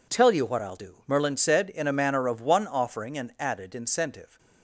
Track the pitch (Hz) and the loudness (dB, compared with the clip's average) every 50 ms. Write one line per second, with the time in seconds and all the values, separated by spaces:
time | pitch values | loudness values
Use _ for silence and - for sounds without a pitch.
0 | _ _ - - 247 247 208 156 123 104 123 113 107 95 95 98 101 92 87 - | _ _ 4 6 6 6 6 4 0 0 -2 -4 -4 -6 -8 -12 -14 -16 -16 -18
1 | _ - 139 143 147 147 139 127 - - 151 170 202 185 - 156 151 143 139 139 | _ 0 0 2 2 0 0 0 2 4 4 4 2 0 -6 -4 -2 -2 0 2
2 | 139 139 139 135 127 123 117 113 113 139 170 202 214 165 - 131 123 117 - 113 | 0 2 0 0 0 0 -2 -2 2 4 4 4 2 0 0 0 0 0 -2 -8
3 | 107 117 147 147 123 120 _ - 143 135 113 98 95 92 - 123 117 - - - | -8 -6 -8 -8 -8 -10 _ -6 -4 -4 -4 -4 -8 -10 -10 -8 -6 -4 -2 -2
4 | 165 143 - 95 - _ _ _ _ _ _ _ | -4 -4 -6 -14 -20 _ _ _ _ _ _ _